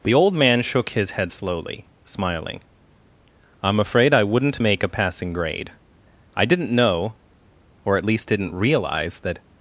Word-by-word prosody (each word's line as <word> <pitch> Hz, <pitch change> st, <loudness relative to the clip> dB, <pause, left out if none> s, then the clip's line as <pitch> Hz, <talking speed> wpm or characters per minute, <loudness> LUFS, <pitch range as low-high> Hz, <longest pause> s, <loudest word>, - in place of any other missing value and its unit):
The 110 Hz, -, +3 dB
old 190 Hz, +9 st, +6 dB
man 130 Hz, -7 st, +5 dB
shook 125 Hz, 0 st, -1 dB
his 105 Hz, -3 st, -2 dB
head 95 Hz, -4 st, -3 dB
slowly, 90 Hz, -3 st, -7 dB, 0.2 s
smiling. -, -, -6 dB, 1.0 s
"I'm 100 Hz, +2 st, +1 dB
afraid 120 Hz, +7 st, +4 dB
I 130 Hz, -, +7 dB
wouldn't 125 Hz, +5 st, 0 dB
make 105 Hz, -5 st, +2 dB
a 105 Hz, -, +1 dB
passing 90 Hz, -2 st, -3 dB
grade. 85 Hz, -2 st, -5 dB, 0.6 s
I -, -, +3 dB
didn't 175 Hz, -7 st, +1 dB
know, 110 Hz, -3 st, +2 dB, 0.7 s
or 100 Hz, 0 st, +2 dB
at 100 Hz, -, -3 dB
least 110 Hz, 0 st, -1 dB
didn't 95 Hz, -5 st, -2 dB
realize, 90 Hz, -, -1 dB
that. -, -, -5 dB
105 Hz, 155 wpm, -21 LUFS, 95-120 Hz, 1.0 s, I